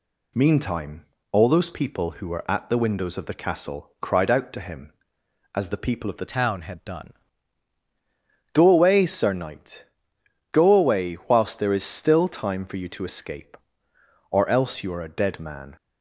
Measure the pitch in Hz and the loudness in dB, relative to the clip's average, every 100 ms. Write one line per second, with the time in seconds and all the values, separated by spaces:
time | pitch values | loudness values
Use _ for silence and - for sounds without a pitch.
0 | _ _ _ 113 147 151 - 85 73 76 | _ _ _ 0 4 4 0 -6 -8 -14
1 | _ _ _ 104 117 165 170 - 135 - | _ _ _ 4 6 4 0 -6 -6 -4
2 | 85 - 90 85 - 101 - 120 113 98 | -6 -6 -8 -6 -4 -4 -2 -2 0 -2
3 | 92 95 80 92 95 85 - 71 - _ | -4 -6 -10 -8 -6 -6 -8 -10 -14 _
4 | - 95 98 127 135 - 87 73 71 _ | 0 0 2 0 -2 -12 -12 -12 -16 _
5 | _ _ _ _ _ - 95 101 - 117 | _ _ _ _ _ -8 -6 -6 -4 -4
6 | 104 87 92 131 120 95 82 85 - 85 | -6 -8 -8 -4 -4 -4 -10 -14 -12 -14
7 | - - _ _ _ _ _ _ _ _ | -14 -20 _ _ _ _ _ _ _ _
8 | _ _ _ _ _ 151 175 175 175 196 | _ _ _ _ _ 4 6 8 6 4
9 | 180 - 107 92 82 73 - - _ _ | 2 0 0 -2 -10 -14 -18 -18 _ _
10 | _ _ _ _ _ 151 180 202 151 101 | _ _ _ _ _ 4 6 6 4 0
11 | 90 85 - 117 110 - 104 98 - - | -2 -8 2 2 2 -2 0 0 2 2
12 | - 156 180 - 104 95 95 98 90 - | 4 2 2 -4 -6 -6 -8 -8 -10 -8
13 | 90 - - 73 _ - _ _ _ _ | -4 -4 -6 -12 _ -20 _ _ _ _
14 | _ _ _ 95 98 123 131 - 95 87 | _ _ _ 0 2 0 0 -4 -6 -8
15 | 82 78 98 90 80 71 69 67 _ _ | -8 -2 -2 -2 -12 -12 -16 -20 _ _